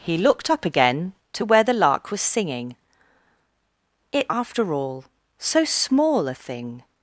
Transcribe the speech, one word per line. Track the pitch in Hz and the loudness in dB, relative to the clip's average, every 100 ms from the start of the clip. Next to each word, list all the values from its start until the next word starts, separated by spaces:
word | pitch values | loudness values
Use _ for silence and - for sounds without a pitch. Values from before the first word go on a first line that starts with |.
He | - 165 | -2 0
looked | 233 - - | 0 -2 -2
up | 311 | -2
again | 170 143 123 135 180 - _ | 0 2 2 2 -6 -10 _
to | - | -8
where | 226 220 | 4 4
the | 220 | 4
lark | 240 156 135 - | 4 2 2 -4
was | 208 | -6
singing. | - 240 180 123 123 - _ _ _ _ _ _ _ _ _ _ _ _ _ | -2 -2 -2 -4 -8 -12 _ _ _ _ _ _ _ _ _ _ _ _ _
It | 285 - | -2 0
after | 226 240 - 196 | -2 -2 -2 0
all, | 143 135 131 - _ _ _ | -2 -4 -8 -16 _ _ _
so | - 320 | 0 2
small | 320 - - 262 311 269 139 | 2 -2 2 4 4 2 0
a | |
thing! | 127 - 120 120 120 _ _ | -6 -10 -10 -10 -12 _ _